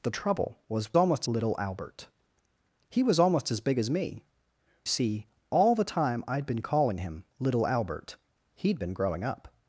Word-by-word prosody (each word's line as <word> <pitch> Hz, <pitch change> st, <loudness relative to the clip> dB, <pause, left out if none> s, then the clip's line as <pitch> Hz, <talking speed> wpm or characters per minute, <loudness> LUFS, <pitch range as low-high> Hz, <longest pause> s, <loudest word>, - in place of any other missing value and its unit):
The -, -, -1 dB
trouble 200 Hz, -, -2 dB
was 110 Hz, -1 st, -3 dB
almost 170 Hz, -7 st, +4 dB
little 115 Hz, -2 st, 0 dB
Albert. 95 Hz, -1 st, -7 dB, 0.8 s
He 250 Hz, +2 st, +2 dB
was 210 Hz, -9 st, +4 dB
almost 170 Hz, -8 st, +4 dB
as 110 Hz, -, 0 dB
big 135 Hz, -2 st, 0 dB
as 115 Hz, +1 st, +1 dB
me. 175 Hz, +5 st, -3 dB, 0.6 s
See, 105 Hz, -3 st, +1 dB, 0.2 s
all 235 Hz, -, +6 dB
the 215 Hz, -2 st, +2 dB
time 150 Hz, -, -1 dB
I'd 140 Hz, +2 st, -2 dB
been 120 Hz, -5 st, -3 dB
calling 140 Hz, -11 st, +1 dB
him 90 Hz, 0 st, -9 dB
little 130 Hz, -3 st, +1 dB
Albert, -, -, -3 dB, 0.4 s
he'd -, -, -1 dB
been 90 Hz, +2 st, -5 dB
growing 95 Hz, -3 st, -2 dB
up. -, -, -6 dB
120 Hz, 165 wpm, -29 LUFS, 105-160 Hz, 0.8 s, all